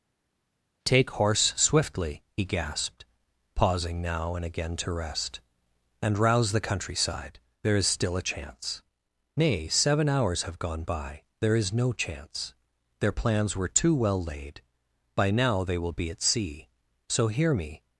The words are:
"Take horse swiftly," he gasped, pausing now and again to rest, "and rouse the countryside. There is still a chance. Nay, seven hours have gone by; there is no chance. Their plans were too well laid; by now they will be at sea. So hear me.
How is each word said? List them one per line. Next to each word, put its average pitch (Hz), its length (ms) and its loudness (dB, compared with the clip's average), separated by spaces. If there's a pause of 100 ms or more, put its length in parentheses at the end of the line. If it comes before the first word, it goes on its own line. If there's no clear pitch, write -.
(840)
"Take 127 280 4
horse 104 440 2
swiftly," 90 760 0
he 104 120 -2
gasped, 82 640 -4 (480)
pausing 87 480 2
now 85 340 -4
and 87 80 -4
again 82 340 -4
to - 140 -4
rest, 80 480 -6 (640)
"and 107 160 0
rouse 113 340 4
the 113 80 2
countryside. - 800 -4 (220)
There 104 140 4
is 98 100 2
still 90 300 0
a 92 60 -2
chance. - 580 -8 (560)
Nay, 107 320 2
seven 147 400 2
hours 120 340 0
have - 160 -8
gone 82 260 -4
by; 73 380 -6 (180)
there 110 140 4
is 101 180 0
no 120 200 2
chance. - 600 -8 (460)
Their 104 120 2
plans 107 420 0
were 92 140 -2
too 165 260 2
well 101 280 2
laid; 73 400 -10 (520)
by 101 160 4
now 110 340 2
they 87 120 0
will 85 160 -2
be 82 160 -4
at 82 140 -8
sea. 78 460 -2 (400)
So 117 180 2
hear 147 260 2
me. 78 300 -4 (180)